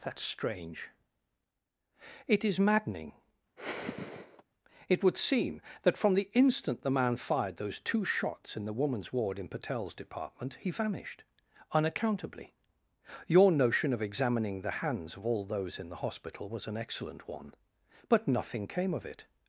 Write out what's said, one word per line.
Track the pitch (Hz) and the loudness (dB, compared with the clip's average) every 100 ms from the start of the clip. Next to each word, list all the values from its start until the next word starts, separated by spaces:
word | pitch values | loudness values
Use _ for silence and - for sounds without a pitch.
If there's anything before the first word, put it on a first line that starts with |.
"That's | 135 - | -8 -6
strange.". | - - 127 98 82 78 - _ _ _ _ _ _ _ _ _ _ _ - - | -6 -4 -4 -4 -8 -10 -14 _ _ _ _ _ _ _ _ _ _ _ -20 -16
"It | - 208 | 0 2
is | 220 185 | 2 2
maddening. | 196 208 - 90 78 - _ _ _ - - - - - - - - - _ _ _ - - | 4 4 0 -8 -10 -14 _ _ _ -12 -10 -8 -8 -10 -12 -14 -18 -20 _ _ _ -20 -2
It | 180 | 4
would | 190 - | 4 4
seem | - 262 170 151 - - | 2 2 2 -4 -14 2
that | 185 - | 2 4
from | 208 | 4
the | 190 196 | 4 4
instant | 247 269 - - 117 | 6 6 4 -2 -2
the | 139 | 0
man | 135 123 120 | 2 2 0
fired | - 143 101 90 | 0 0 0 -4
those | 104 - | -6 -4
two | - 226 | -2 -2
shots | 190 - 185 - - - | 0 -2 -2 -6 -8 -6
in | |
the | 104 110 | -4 0
woman's | 147 117 90 | 0 0 -2
ward | 127 104 95 | 0 0 -2
in | 92 | -6
Patel's | 107 - 123 92 - | -8 -4 -4 -4 -10
department | - - 78 _ 135 - | -12 -8 -10 _ -8 -6
he | 190 | -6
vanished, | - 220 156 - - - _ _ - - | -2 -2 -4 -8 -16 -20 _ _ -20 0
unaccountably. | 156 156 - 226 202 - - - _ _ _ _ _ - - - | 2 2 0 0 0 -4 -10 -16 _ _ _ _ _ -18 -18 6
Your | 165 196 | 8 8
notion | 156 123 117 143 | 8 4 4 2
of | 117 | 0
examining | 104 104 127 120 107 98 | -2 0 2 2 0 -2
the | 95 - 160 | -4 -2 -2
hands | 113 80 - | -2 -6 -6
of | 107 | -2
all | 113 | -2
those | 98 107 92 - | -2 -4 -4 -6
in | 85 | -10
the | 85 117 | -6 -6
hospital | - 80 - 101 | -6 -12 -10 -8
was | 110 - | -8 -6
an | 107 | -6
excellent | 110 - 80 73 - | -6 -6 -8 -10 -10
one, | 78 73 - _ _ _ - _ | -10 -12 -20 _ _ _ -20 _
but | 220 220 | 2 2
nothing | 120 - 113 101 | 0 -2 -6 -4
came | 180 190 | -4 -2
of | 139 | -4
it. | 78 - - _ | -6 -14 -20 _